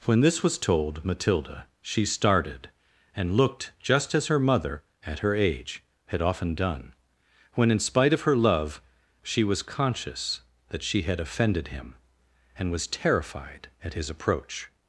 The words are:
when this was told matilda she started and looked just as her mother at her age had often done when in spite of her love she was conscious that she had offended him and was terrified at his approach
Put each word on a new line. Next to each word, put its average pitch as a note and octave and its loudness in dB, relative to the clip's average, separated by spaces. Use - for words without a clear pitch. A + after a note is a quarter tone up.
when A#2 6
this D#3+ 4
was - 0
told D#2 0
matilda F2+ -2
she - -2
started F2 0
and F#2+ 0
looked - 0
just C#3 0
as D3 0
her D3+ 0
mother F#2+ 0
at D2+ -6
her G#2 0
age D#2+ -2
had E2 -4
often F2 0
done E2 -4
when A#2 4
in A2 4
spite C#3 4
of D#3 -2
her D3 4
love E2 2
she - 0
was G2+ 0
conscious - -6
that - -6
she G2+ -2
had E2 -2
offended F2 0
him B1+ -12
and F#2 -2
was E2+ -4
terrified D2+ -4
at E2+ -8
his D#2+ -4
approach - -4